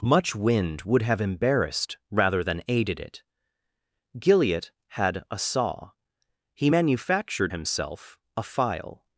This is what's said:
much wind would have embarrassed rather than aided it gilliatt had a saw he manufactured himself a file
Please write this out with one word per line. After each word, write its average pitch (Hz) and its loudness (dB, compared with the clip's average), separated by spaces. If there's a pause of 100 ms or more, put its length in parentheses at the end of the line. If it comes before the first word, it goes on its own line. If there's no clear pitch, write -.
much 147 4
wind 101 2
would 117 2
have 110 0
embarrassed 101 -2 (120)
rather 95 2
than 85 -4
aided 113 0
it - -16 (960)
gilliatt 123 2 (160)
had 92 -2
a - -6
saw - -4 (640)
he 143 0
manufactured 151 0
himself 78 -8 (180)
a 113 -4
file - -6 (120)